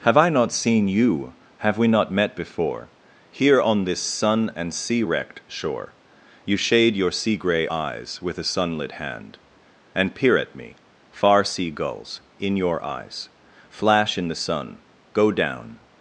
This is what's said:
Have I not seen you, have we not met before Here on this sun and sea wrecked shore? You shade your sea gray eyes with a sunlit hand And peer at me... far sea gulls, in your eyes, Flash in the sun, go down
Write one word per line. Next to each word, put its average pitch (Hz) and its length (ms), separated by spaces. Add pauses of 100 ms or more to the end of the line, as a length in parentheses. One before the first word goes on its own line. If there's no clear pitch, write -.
Have 117 160
I 165 120
not 127 220
seen 110 360
you, 95 460 (240)
have 107 200
we 113 100
not 107 240
met 101 240
before 69 560 (380)
Here 131 320
on 104 240
this 90 160
sun 110 540
and 85 180
sea 117 300
wrecked 80 440
shore? 64 480 (520)
You 101 100
shade 113 400
your 90 160
sea 110 240
gray 82 320
eyes 69 540
with 87 160
a 87 60
sunlit 80 500
hand 57 460 (560)
And 95 200
peer 120 220
at - 180
me... 60 200 (340)
far 101 340
sea 90 280
gulls, 73 500 (180)
in 98 180
your 87 280
eyes, 64 460 (400)
Flash 107 480
in 90 100
the 80 60
sun, 67 480 (320)
go 107 160
down 65 480 (220)